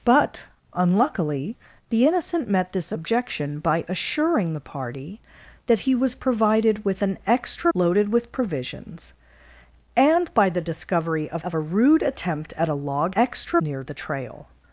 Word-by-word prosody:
But, 255 +4 +3 0.3
unluckily, 180 - +1 0.3
the 235 +2 +4
Innocent 330 - +1
met 185 -2 0
this 185 -5 -3
objection 160 -6 -2
by 155 +1 0
assuring 210 - 0
the 155 - -5
party 140 - -9 0.5
that 230 -5 +4
he 265 -1 +2
was 255 0 0
provided 220 -3 +2
with 195 -1 -2
an 195 -2 -1
extra 250 +8 +2
loaded 190 +4 +2
with 235 0 0
provisions 150 - -6 0.8
and 320 +7 +4
by 205 -5 +5
the 180 0 -2
discovery 165 -1 -2
of 165 0 -6
of 180 +1 -7
a 160 - 0
rude 220 - +4
attempt 170 - -3
at 165 0 +1
a - - 0
log 145 +5 -2
extra 235 -7 +2
near 140 -4 -4
the 145 - -9
trail. 140 -4 -7
190 Hz, 150 wpm, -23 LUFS, 160-240 Hz, 0.8 s, by